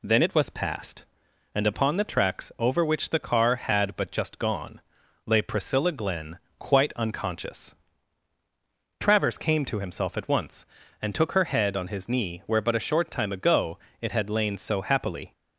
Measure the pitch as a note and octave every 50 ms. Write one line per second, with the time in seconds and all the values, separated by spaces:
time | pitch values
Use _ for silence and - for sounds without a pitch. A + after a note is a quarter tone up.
0 | - G2+ A2 A#2+ D#3 F#3+ - D#3 C#3+ - - - - E2 D#2+ - - - - -
1 | - _ _ _ _ _ _ _ _ _ _ G#2+ G#2 G#2+ G#2 - C#3 C#3 D#3+ F#3+
2 | G#3 - - - G2+ F#2+ - - - - - - A#2 B2 C3+ E3 E3+ D3+ D#3 -
3 | - - - C3 - - B2 A2+ A2+ A#2+ B2 A#2+ - - - G2+ G2+ G2+ - -
4 | G2 - - - G2 - - _ A#2 A2+ G#2 D#2 D#2 D#2+ - - _ _ _ _
5 | _ _ _ _ _ - A2 A2 G#2 - - G#2 - - - C3+ D#3 F3 D#3 B2+
6 | G#2+ G2 F2 D#2+ D#2 D#2 E2 - _ _ _ _ - - C3+ C3+ C#3+ D#3 - -
7 | A2+ A2+ G#2+ - - F#2 E2+ - - D#2 - - - - - _ _ _ _ _
8 | _ _ _ _ _ _ _ _ _ _ _ _ _ _ _ _ _ _ _ _
9 | - - G#3 G3+ D#3 B2 - - - - D#3 D#3 C#3+ - - G#2 G2 F2+ - -
10 | G2 F2 - A2 - - C3+ A#2 D#2+ D#2 - - - _ - - - - _ _
11 | - G#2 - - D#3+ - - F#3+ F3 - - B2 G#2 G2+ F#2+ G2 F2+ F#2 G#2 G2
12 | F2+ - B2 B2+ G#2 F2+ F2 F2 - - A2 A2 G#2 A#2 A2+ A2 - - D3+ E3
13 | E3+ - - - A2+ G2+ G2 F#2 - E3 E3+ B2 F#2 E2 F2 _ - - _ _
14 | - G#2+ - A#2 G2+ G#2 G#2 A2 G#2+ G#2 G2+ F#2+ - - G#2+ G2 F#2 - C#3 C#3
15 | - G2 E2+ D2 - - _ _ _ _ _